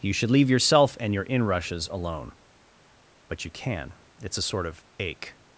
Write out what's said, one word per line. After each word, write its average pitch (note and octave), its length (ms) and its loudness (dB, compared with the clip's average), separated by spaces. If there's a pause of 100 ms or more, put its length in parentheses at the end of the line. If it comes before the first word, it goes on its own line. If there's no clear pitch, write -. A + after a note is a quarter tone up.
"You G2 100 0
should A2 200 2
leave C3+ 180 6
yourself C3+ 500 4
and G#2+ 140 -2
your G2 100 0
inrushes F2+ 640 -2
alone." E2 460 -6 (960)
"But - 160 -6
you - 60 -10
can. E2 420 -6 (300)
It's - 140 -6
a G#2 40 -4
sort F#2 240 -2
of D#2+ 180 -10 (160)
ache." - 360 -8 (220)